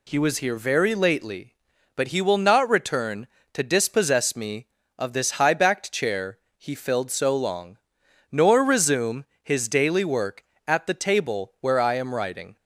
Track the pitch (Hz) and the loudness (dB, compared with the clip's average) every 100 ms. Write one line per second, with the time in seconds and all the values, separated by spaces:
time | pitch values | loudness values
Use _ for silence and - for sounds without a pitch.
0 | - 143 151 - 131 113 120 143 202 214 | -4 0 0 0 -4 -4 0 2 2 2
1 | 185 147 107 95 - _ _ _ _ - | 0 0 -4 -12 -14 _ _ _ _ -6
2 | 135 175 190 202 196 240 254 208 - 139 | -2 0 2 4 4 4 2 -4 -4 -4
3 | 113 104 120 _ _ - 127 185 - 226 | -4 -8 -12 _ _ -8 -2 0 2 0
4 | 165 127 - 120 107 107 - _ _ - | 2 0 0 -6 -8 -8 -12 _ _ -10
5 | 127 127 127 - 143 165 185 202 - - | -6 -4 -4 2 2 4 2 0 -8 -4
6 | 123 98 95 104 _ _ - 139 - 127 | -4 -4 -6 -12 _ _ -12 -8 -2 -2
7 | 131 - 139 139 120 90 87 104 _ _ | -2 -2 0 0 -2 -6 -12 -20 _ _
8 | _ _ _ 139 175 240 269 262 151 135 | _ _ _ 2 6 6 4 2 2 0
9 | 113 123 - _ - 123 117 143 147 180 | 0 -6 -12 _ -4 -2 0 2 2 0
10 | 190 131 98 - _ _ - 160 - 180 | 0 -2 -2 -8 _ _ -2 -2 0 -4
11 | 196 202 139 101 95 _ 131 131 120 127 | 0 0 0 -6 -8 _ 0 2 2 0
12 | 127 123 98 92 90 101 | -4 -4 -6 -8 -16 _